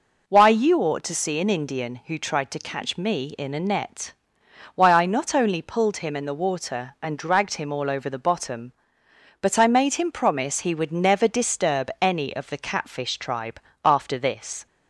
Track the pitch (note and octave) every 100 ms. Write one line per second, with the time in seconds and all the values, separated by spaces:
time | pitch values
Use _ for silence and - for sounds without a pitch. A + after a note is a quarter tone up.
0 | _ _ _ G3+ G#3+ A3 C#4+ F4 F3 C#3
1 | - E3 - D3+ G3 F#3 C#3+ C3 A#2+ B2
2 | - D#3+ - D3+ C3+ D#3 - - - -
3 | G3+ F3+ C#3 - C#3 D3 F#3+ F#3 - -
4 | - _ _ _ _ - - - F#3 E3+
5 | F3+ A3 E4+ D4 A3+ E3+ - A#3 A3 G3
6 | D#3+ D3 C#3+ C#3+ F#3 F3+ - B2 B2 _
7 | D#3+ D3 D#3+ F#3 G3 - D3 C#3+ C#3 C#3
8 | C3+ C3+ E3+ F3 - A#2 A#2+ _ _ _
9 | _ _ _ _ G3 A3+ A3+ B3 C#4 -
10 | F4 - A#3 C#3+ C3+ - F3+ D#3+ D#3 E3+
11 | F#3 G3 A3+ B3 A#3 - E3+ C#3 C3 -
12 | F#3+ F3 C#3 - - C#3+ - F#3+ - -
13 | B2+ - - A#2+ A2+ - _ _ D#3 C#3
14 | - C3 C3 A2+ - - - _